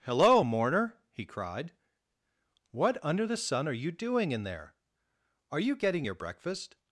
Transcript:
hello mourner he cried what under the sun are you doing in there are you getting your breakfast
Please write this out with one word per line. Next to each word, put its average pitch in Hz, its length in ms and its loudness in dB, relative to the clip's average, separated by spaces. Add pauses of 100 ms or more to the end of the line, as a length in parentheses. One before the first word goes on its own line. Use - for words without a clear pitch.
hello 180 380 6
mourner 131 540 0 (160)
he 101 140 -10
cried 101 480 -8 (960)
what 196 320 0
under 185 220 0
the 226 100 -2
sun 143 320 -2
are 131 80 -2
you 143 160 -6
doing 226 400 -2
in 107 120 -2
there 82 300 -10 (800)
are 147 80 -2
you 269 160 0
getting 175 300 0
your 98 100 -4
breakfast - 640 -8 (160)